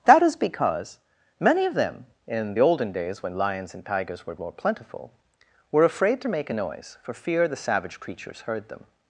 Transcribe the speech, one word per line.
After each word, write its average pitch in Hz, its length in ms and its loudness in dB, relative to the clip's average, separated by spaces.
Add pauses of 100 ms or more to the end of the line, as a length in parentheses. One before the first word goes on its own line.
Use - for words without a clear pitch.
That 320 180 10
is 330 120 2
because 95 600 -2 (420)
many 320 260 4
of 339 100 -4
them, 117 320 -2 (220)
in 107 280 -4
the 110 60 0
olden 123 320 2
days 90 300 -6
when 90 140 -8
lions 95 380 -4
and 95 100 -14
tigers 95 420 -6
were 85 120 -10
more 85 140 -10
plentiful, - 600 -6 (600)
were 156 120 6
afraid 202 380 2
to 262 60 -4
make 156 220 -4
a 123 40 -4
noise 101 500 -6
for 123 120 -10
fear 170 340 -2
the 139 80 -4
savage 95 440 -4
creatures - 420 -14
heard 110 260 -6
them. - 160 -16 (260)